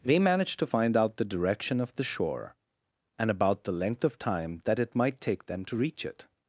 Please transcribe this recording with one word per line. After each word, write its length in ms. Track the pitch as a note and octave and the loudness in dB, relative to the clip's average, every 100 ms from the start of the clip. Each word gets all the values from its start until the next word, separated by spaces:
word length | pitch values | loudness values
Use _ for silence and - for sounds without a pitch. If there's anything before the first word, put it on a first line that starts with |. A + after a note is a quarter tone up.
They 160 | B2 E3 | 4 4
managed 400 | G3 F#3 F#3 - | 4 2 -2 -2
to 80 | |
find 320 | - A#2 A#2 A2+ | 0 2 4 4
out 200 | A2 - | 2 0
the 80 | |
direction 560 | G#2 F#2+ F2+ G#2 - B2 | -4 0 0 0 -2 -2
of 140 | B2 | -4
the 80 | - | -4
shore, 520 | C3 - E2 B1+ A1 - _ _ _ _ _ - | -6 -2 -2 -2 -10 -18 _ _ _ _ _ -4
and 120 | A2+ | -2
about 360 | F#2+ G2 G2+ | 2 2 2
the 80 | - | -2
length 320 | F2 F#2+ A#2+ | -2 -2 0
of 120 | D3+ - | -2 -2
time 440 | A#2+ F2+ E2 E2+ | -4 -2 -4 -6
that 140 | - A2 | -2 0
it 160 | A#2 | 0
might 260 | A#2+ B2+ C3+ | 0 0 -2
take 260 | - F#2+ - | -6 -6 -6
them 180 | F#2 | -8
to 120 | F#2 | -6
reach 300 | A2+ D3+ - | -4 -4 -4
it. 220 | - - - _ | -12 -12 -20 _